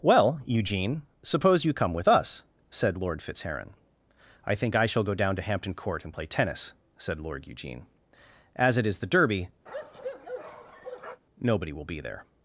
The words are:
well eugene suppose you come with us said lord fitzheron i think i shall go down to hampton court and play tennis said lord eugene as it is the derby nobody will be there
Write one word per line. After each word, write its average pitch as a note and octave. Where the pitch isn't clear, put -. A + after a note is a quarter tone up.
well D3+
eugene G#2+
suppose F3+
you D#3
come F#2
with E2+
us -
said F#2+
lord F2+
fitzheron B1+
i G#2
think A#2
i A2+
shall A2+
go G2+
down G2
to F#2
hampton G2
court E2+
and D#2+
play D#2+
tennis -
said E2
lord D#2
eugene B1
as B2
it A2+
is G2+
the -
derby G#2+
nobody E2+
will D2
be D#2+
there A1+